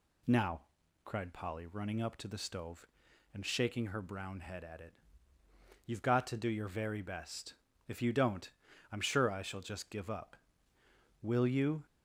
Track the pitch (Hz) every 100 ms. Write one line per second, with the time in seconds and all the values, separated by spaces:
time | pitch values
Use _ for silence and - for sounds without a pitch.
0 | _ _ - 120 95 80 - _ _ _
1 | - 107 90 - 90 80 85 104 104 107
2 | 113 - 107 101 - 95 82 85 - _
3 | _ - _ 101 98 - 120 123 110 104
4 | 90 98 95 95 85 92 82 82 82 _
5 | - - _ _ _ - - - - 113
6 | 127 123 - 113 117 107 104 98 107 107
7 | 98 90 82 - - - _ _ - 104
8 | 120 123 127 92 - _ - - - 104
9 | - 139 120 95 95 98 - 104 - 104
10 | 90 98 - - _ _ _ _ _ _
11 | _ _ 104 120 123 131 139 156 - _